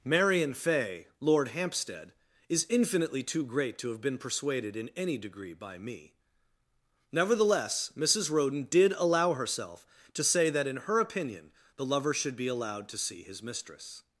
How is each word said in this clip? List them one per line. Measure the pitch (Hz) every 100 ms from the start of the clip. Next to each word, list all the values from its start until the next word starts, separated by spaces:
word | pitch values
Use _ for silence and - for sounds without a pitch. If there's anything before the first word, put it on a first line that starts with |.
Marion | 127 165 196 185 147
Fay, | 127 165 156 107 87 - _
Lord | 147 156 127
Hampstead, | 139 180 - - 87 78 _ _ _ _
is | 165 -
infinitely | 240 226 180 165 135
too | 123 160
great | 127 127 131 -
to | 123
have | 110
been | 135 127
persuaded | 127 - 139 131 107
in | 110 117
any | - 185
degree | 127 101 92 92
by | 82 101 90
me." | 110 101 76 _ _ _ _ _ _ _ _ _ _
Nevertheless | 156 190 226 208 190 110 - -
Missus | - 151 214 160
Roden | 156 139 143
did | 127 170 196
allow | - 175 165 175
herself | 135 117 - 92 87 _ _ -
to | -
say | 147 180 160
that | 147
in | 139 131 170
her | 226
opinion | 220 196 143 92 78 _ _
the | -
lover | 135 139 143
should | 143 147
be | 120 127
allowed | 120 110 104 104
to | 104
see | - 87
his | 90 95
mistress. | 113 113 - 76 - - _ _